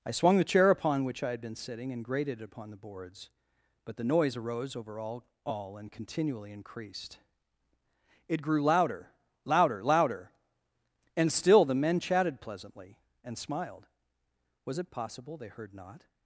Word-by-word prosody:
I - - -7
swung 175 +10 +5
the 180 - +5
chair 185 +3 +6
upon 145 -7 +1
which 125 -1 -7
I - - -3
had 120 -1 -6
been 115 -2 -10
sitting, 120 +2 -9
and 120 -3 -9
grated 135 -1 -4
it - - -11
upon 105 +1 -16
the 105 - -16
boards, 95 -3 -15 0.6
but - - -12
the 120 - -8
noise 145 0 +2
arose 120 +3 -7
over 110 -3 -11
all 110 +2 -10 0.2
all 100 -1 -7
and 105 0 -15
continually 115 -2 -6
increased. 105 -1 -13 1.1
It 160 -1 -2
grew 155 0 0
louder 160 +2 +2 0.3
louder - - +3
louder! - - +2 0.8
And 165 -1 +2
still 180 +8 +8
the 130 - -1
men 160 +6 +1
chatted 175 -6 0
pleasantly, 105 -5 -15 0.2
and - - -11
smiled. - - -8 0.8
Was 130 +6 -6
it 180 0 -7
possible 130 +8 -10
they - - -14
heard 105 -4 -15
not? 95 0 -18
120 Hz, 165 wpm, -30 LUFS, 110-155 Hz, 1.1 s, still